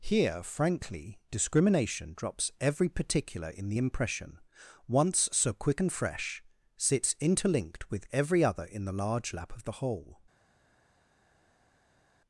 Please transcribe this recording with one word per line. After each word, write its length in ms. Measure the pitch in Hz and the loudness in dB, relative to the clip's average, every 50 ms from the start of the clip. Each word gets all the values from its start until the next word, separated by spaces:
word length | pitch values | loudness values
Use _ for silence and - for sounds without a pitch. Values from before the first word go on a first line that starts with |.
| - | 2
Here, 380 | - 208 220 170 101 80 87 | 2 4 4 4 2 0 -4
frankly, 800 | - - - - 147 170 180 - - - 98 78 73 101 107 - _ _ | -8 -10 -2 0 0 0 0 -2 -4 -8 -10 -10 -10 -12 -16 -16 _ _
discrimination 840 | - - - - - 151 175 214 196 156 113 - - - 78 78 82 | -4 -4 -4 4 6 6 6 8 6 4 2 0 -4 -8 -8 -12 -10
drops 380 | - - 98 - - - - - _ | -6 -8 -8 -4 -4 -4 -4 -4 _
every 300 | 127 143 147 - 180 175 | -2 -2 2 2 0 0
particular 600 | - - 160 - - 156 - - - - 80 80 | 2 -2 -2 2 0 0 0 -2 -10 -8 -8 -8
in 200 | - - 95 101 | -8 -6 -4 -2
the 100 | 104 | 0
impression 640 | 117 127 127 - - 127 107 - - 90 73 - - - _ _ - - - - - - | 0 0 0 0 0 -2 -2 -2 -8 -8 -12 -16 -20 -20 _ _ -20 -20 -20 -20 -20 -4
once 420 | - 117 135 151 185 180 - - - | 2 4 4 4 4 4 2 0 2
so 200 | - - - 120 | 2 0 0 0
quick 280 | 107 _ - 147 143 - | 0 _ 0 0 2 2
and 120 | 190 175 | 0 0
fresh 540 | - - 120 92 76 - - - - - - - _ _ _ _ _ | 0 -2 -4 -4 -2 -4 -8 -8 -8 -10 -14 -20 _ _ _ _ _
sits 380 | - - - 139 117 - - - _ | -4 0 2 2 2 2 -2 -2 _
interlinked 720 | 139 165 190 - - 202 170 127 85 80 - - - - | 2 2 2 4 2 2 2 2 0 -4 -10 -14 -8 -6
with 180 | - 98 - - | -6 -6 -6 -2
every 320 | - 135 147 151 185 175 160 | 0 0 2 4 4 4 4
other 200 | 120 92 - 82 | 4 2 -2 -8
in 200 | 90 101 104 98 | -8 -6 -6 -4
the 80 | 95 | -2
large 400 | 95 98 98 104 113 120 113 - | -2 -2 -2 0 -2 -2 -2 -4
lap 220 | - 85 80 - - | -8 -8 -8 -8 -12
of 100 | 117 - | -10 -8
the 160 | - 104 - | -10 -6 -4
whole. 400 | 135 131 113 85 73 - - - _ _ _ _ _ _ _ _ _ _ _ _ _ _ _ _ _ _ _ _ _ _ _ _ _ _ _ _ _ _ _ _ _ _ _ _ _ _ _ _ _ | -4 -4 -4 -4 -8 -16 -20 -20 _ _ _ _ _ _ _ _ _ _ _ _ _ _ _ _ _ _ _ _ _ _ _ _ _ _ _ _ _ _ _ _ _ _ _ _ _ _ _ _ _